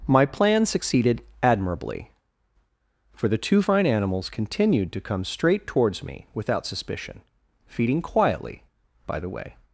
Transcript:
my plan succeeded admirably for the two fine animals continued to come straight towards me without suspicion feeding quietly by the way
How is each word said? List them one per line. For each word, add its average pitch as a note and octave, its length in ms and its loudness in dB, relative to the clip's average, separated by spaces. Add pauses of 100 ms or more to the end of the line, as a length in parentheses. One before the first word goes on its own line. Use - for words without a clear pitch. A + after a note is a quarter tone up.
my C3+ 180 6
plan G#3 400 2
succeeded B2 560 0 (220)
admirably F#2+ 680 0 (1000)
for - 140 -2
the G#2 100 2
two G3+ 240 2
fine G3 260 2
animals G2 440 0
continued A2+ 640 0
to - 80 -8
come F#2 220 -4
straight F3+ 440 0
towards A2+ 340 2
me - 320 -12
without G#2+ 320 -4
suspicion - 560 -10 (440)
feeding B2+ 360 0
quietly B2+ 600 -2 (420)
by D2+ 140 -6
the F2+ 100 -8
way - 260 -12 (180)